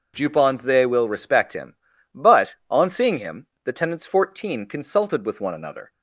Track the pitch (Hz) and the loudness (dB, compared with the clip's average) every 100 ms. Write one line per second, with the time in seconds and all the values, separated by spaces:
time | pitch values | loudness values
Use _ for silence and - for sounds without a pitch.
0 | _ - 143 147 135 127 123 131 127 123 | _ -4 0 2 2 2 2 4 4 2
1 | 113 104 - 127 - 87 64 _ _ _ | 0 -4 2 2 2 -8 -12 _ _ _
2 | _ 123 180 165 95 - _ 135 180 - | _ 2 6 6 4 -8 _ 0 0 0
3 | 247 151 92 85 _ _ - - 165 165 | -2 -2 -8 -14 _ _ -10 -4 -4 -4
4 | - 190 190 - 208 127 101 147 - 208 | -2 0 0 -4 -8 -8 -8 -10 -2 -2
5 | 208 143 101 - 98 80 78 76 - _ | 0 -2 -4 -6 -8 -6 -12 -14 -18 _